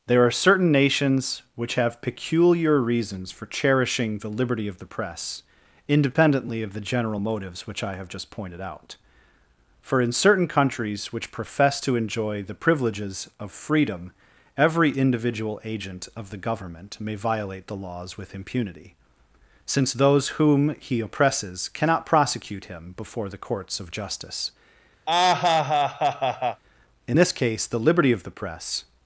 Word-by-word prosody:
There 125 0 +6
are 120 - +4
certain 185 +4 +5
nations 135 -1 +3
which 120 +1 -4
have 120 -1 0
peculiar 160 +4 +3
reasons 110 -6 -2
for - - -13
cherishing 125 -4 +1
the 105 +1 -9
liberty 115 -1 -2
of 95 -3 -10
the - - -15
press, - - -7 0.4
independently 140 -5 +3
of 105 -3 -7
the 110 - -8
general 110 0 -2
motives 100 -3 -6
which 105 - -6
I 100 -1 -5
have 95 -1 -12
just 95 0 -10
pointed 95 -5 -11
out. 95 -5 -12 0.9
For 130 - +1
in 120 -1 +1
certain 190 +5 +5
countries 130 -9 -1
which 115 - -7
profess 140 +4 +1
to 130 -3 0
enjoy 105 -2 -3
the 105 - -11
privileges 110 - -1
of 105 -3 -11
freedom 105 - -1 0.4
every 160 +1 +4
individual 120 -5 -1
agent 95 -5 -8
of 110 -4 -12
the 105 - -11
Government 95 -3 -8
may 110 0 -6
violate 100 -4 -4
the 105 - -8
laws 90 -1 -11
with 100 -1 -14
impunity, 95 -4 -7 0.7
since 135 -1 +1
those 140 +2 +4
whom 150 -1 +3
he 125 -4 -3
oppresses 105 -6 0
cannot 165 +2 0
prosecute 130 -10 +1
him 90 0 -15
before 110 -1 -8
the 100 - -13
courts - - -6
of - - -14
justice. - - -6 2.6
In 155 - +2
this 175 +2 +6
case 115 -4 -1
the 120 - -3
liberty 155 0 +5
of 100 -8 -5
the - - -13
press - - -6
115 Hz, 145 wpm, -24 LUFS, 100-140 Hz, 2.6 s, There